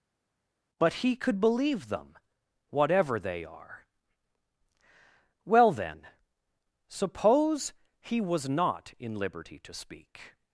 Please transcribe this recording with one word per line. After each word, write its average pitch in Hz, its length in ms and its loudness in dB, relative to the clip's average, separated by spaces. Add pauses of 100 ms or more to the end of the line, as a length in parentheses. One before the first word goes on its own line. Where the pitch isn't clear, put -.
(800)
"But 165 160 4
he 247 220 0
could 202 240 -2
believe 233 480 0
them, 73 300 -8 (500)
whatever 147 500 2
they 87 260 -6
are." 78 420 -18 (1600)
"Well, 226 260 6
then, 80 360 -8 (800)
suppose 269 840 2 (260)
he 233 220 -4
was 170 260 -2
not 135 520 -2
in 113 160 -8
liberty 87 440 -8
to - 140 -20
speak." - 600 -18 (180)